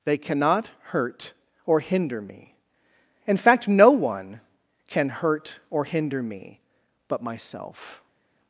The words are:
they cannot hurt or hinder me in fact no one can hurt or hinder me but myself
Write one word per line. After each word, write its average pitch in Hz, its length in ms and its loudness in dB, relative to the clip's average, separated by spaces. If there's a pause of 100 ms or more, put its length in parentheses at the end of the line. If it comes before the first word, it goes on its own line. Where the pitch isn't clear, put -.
they 147 120 2
cannot 151 520 0 (160)
hurt - 480 -6 (320)
or 160 140 4
hinder 143 420 -2
me 101 340 -18 (720)
in 202 100 2
fact 240 300 2
no 202 240 8
one 110 500 -4 (460)
can 147 200 -2
hurt 151 520 -4 (100)
or 147 160 -2
hinder 139 400 -4
me 101 380 -12 (480)
but 131 120 -4
myself 113 800 -14 (480)